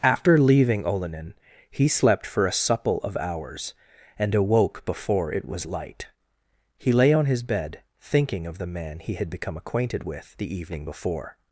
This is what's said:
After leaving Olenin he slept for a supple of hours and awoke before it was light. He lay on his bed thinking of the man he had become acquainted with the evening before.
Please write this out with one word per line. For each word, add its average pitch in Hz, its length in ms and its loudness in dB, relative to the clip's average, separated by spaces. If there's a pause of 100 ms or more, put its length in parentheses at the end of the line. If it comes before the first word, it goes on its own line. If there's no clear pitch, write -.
After 151 360 4
leaving 131 440 4
Olenin 85 520 -4 (340)
he 139 180 0
slept 117 380 2
for 98 220 0
a 90 60 -2
supple - 500 0
of 101 140 -8
hours 78 580 -8 (420)
and 104 160 0
awoke 104 500 2
before 87 480 -2
it - 140 -4
was 87 220 -8
light. 80 400 -10 (680)
He - 140 0
lay 127 220 6
on 156 140 4
his 123 160 0
bed 90 400 -6 (200)
thinking 123 440 -2
of 85 120 -8
the 92 80 -6
man 82 340 -8
he 98 160 -6
had 87 140 -4
become 82 280 -8
acquainted 120 460 -4
with 73 340 -12
the 85 140 -6
evening 82 340 -8
before. 80 520 -6 (160)